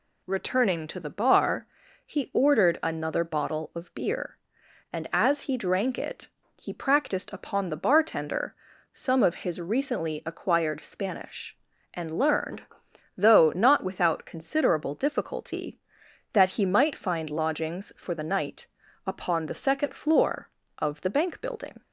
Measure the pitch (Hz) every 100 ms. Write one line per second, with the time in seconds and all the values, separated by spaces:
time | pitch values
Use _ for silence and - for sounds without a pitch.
0 | _ _ - 190 - 254 226 170 156 175
1 | 151 - 240 185 139 202 - _ _ _
2 | _ 294 254 - 285 254 180 170 165 160
3 | 160 165 165 151 143 156 156 170 175 -
4 | 233 - - _ _ _ _ - _ 170
5 | 156 175 226 294 - 262 180 185 247 -
6 | - - - _ _ _ - - - 285
7 | - 190 - - - 196 185 160 202 302
8 | 311 151 147 - - _ - - _ -
9 | - 262 196 - 185 170 170 247 269 208
10 | 165 151 175 - - 170 160 151 - -
11 | 190 160 - - - _ _ _ _ -
12 | 165 160 294 233 - 202 - - _ _
13 | _ - 208 214 160 175 233 294 180 190
14 | 170 - - 165 - 311 269 156 143 147
15 | 294 - - - - - - - _ _
16 | - _ _ - 190 - 185 196 302 -
17 | - 165 156 151 160 156 160 175 - -
18 | - 165 156 190 143 - - _ _ _
19 | - - - 165 160 165 - 277 277 -
20 | 294 320 - - - _ _ - 151 151
21 | 185 269 349 - - - - - _